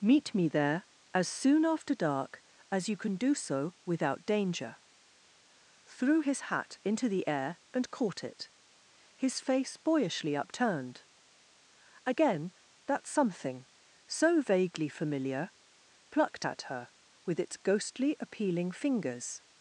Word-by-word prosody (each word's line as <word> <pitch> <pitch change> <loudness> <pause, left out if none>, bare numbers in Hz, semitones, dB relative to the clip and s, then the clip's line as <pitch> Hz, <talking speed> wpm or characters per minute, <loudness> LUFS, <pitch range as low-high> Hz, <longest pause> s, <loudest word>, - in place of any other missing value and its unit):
"Meet 270 +6 +6
me 180 -6 +4
there 150 +2 +2 0.3
as 180 -2 +3
soon 290 +4 +5
after 320 -2 +2
dark 145 - -2 0.3
as 190 +1 0
you 210 - -1
can 210 -4 -2
do 270 +8 +3
so 150 - -2
without 165 -6 -1
danger." 200 -4 0 1.1
threw 300 +5 +3
his 280 -4 -1
hat - - -2
into 220 +6 +1
the 190 -3 0
air 150 +3 -1 0.2
and 255 -1 0
caught - - -3
it, - - -9 0.7
his 260 -2 0
face 265 0 0
boyishly 230 - +2
upturned. 145 - -2 1.0
Again 255 - +3 0.3
that 280 -1 -1
something, 170 - 0 0.4
so 320 0 +5
vaguely 185 - +2
familiar, 140 +2 -3 0.6
plucked 310 - +1
at - - -3
her - - -8 0.4
with 175 -2 -2
its 180 - -3
ghostly, 250 +9 +1
appealing 185 -6 -2
fingers. 185 - -2
195 Hz, 125 wpm, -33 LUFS, 160-265 Hz, 1.1 s, Meet